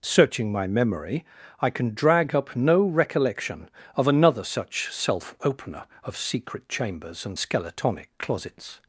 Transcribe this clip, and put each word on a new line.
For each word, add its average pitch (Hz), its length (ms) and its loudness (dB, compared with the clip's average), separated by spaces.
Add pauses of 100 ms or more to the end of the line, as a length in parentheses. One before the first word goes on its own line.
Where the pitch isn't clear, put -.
Searching 120 500 4
my 101 140 -2
memory, 98 580 0 (360)
I 131 100 0
can 120 240 -2
drag 156 400 4
up 139 220 -2
no 156 260 4
recollection 147 880 -2 (260)
of 135 120 2
another 143 360 6
such - 480 -6
self - 520 -4
opener - 400 -4 (200)
of - 140 -10
secret - 500 -8
chambers 85 560 -8
and 95 140 -8
skeletonic - 720 -4 (100)
closets. - 600 -8 (100)